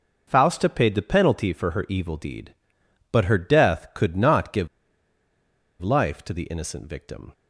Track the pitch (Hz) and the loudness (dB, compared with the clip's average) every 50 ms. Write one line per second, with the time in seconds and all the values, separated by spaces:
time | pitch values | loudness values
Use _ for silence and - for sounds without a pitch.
0 | _ _ _ _ _ _ - 127 139 170 - - - 175 - - 123 110 95 101 | _ _ _ _ _ _ 4 4 4 4 2 0 -2 -2 0 2 0 2 2 0
1 | - - - 196 196 156 113 - - 95 85 - - 87 80 104 - - 98 95 | -4 2 2 4 4 4 2 2 -2 -4 -2 -2 -4 -4 -2 -4 -6 -4 -4 -6
2 | 85 87 78 78 - 73 62 53 53 - _ _ _ _ _ _ _ _ _ _ | -4 -6 -8 -8 -10 -12 -12 -12 -16 -18 _ _ _ _ _ _ _ _ _ _
3 | _ _ - 120 98 90 113 92 85 _ 147 156 139 95 82 - - - _ - | _ _ 0 0 2 4 0 0 2 _ 4 6 6 4 2 -2 -6 -18 _ -2
4 | 117 90 80 92 110 147 156 101 - - - 104 87 78 _ _ _ _ _ _ | -2 -2 0 0 2 2 2 0 -2 -4 -4 -6 -6 -6 _ _ _ _ _ _
5 | _ _ _ _ _ _ _ _ _ _ _ _ _ _ _ _ 87 98 131 143 | _ _ _ _ _ _ _ _ _ _ _ _ _ _ _ _ -4 -2 -2 0
6 | 117 76 73 - - - 87 87 82 - 85 80 76 - - 73 - - 76 69 | -2 -2 -6 -10 -12 -10 -8 -8 -8 -8 -8 -8 -8 -10 -12 -12 -12 -12 -14 -14
7 | _ - - - 50 - _ _ _ | _ -16 -18 -18 -18 -20 _ _ _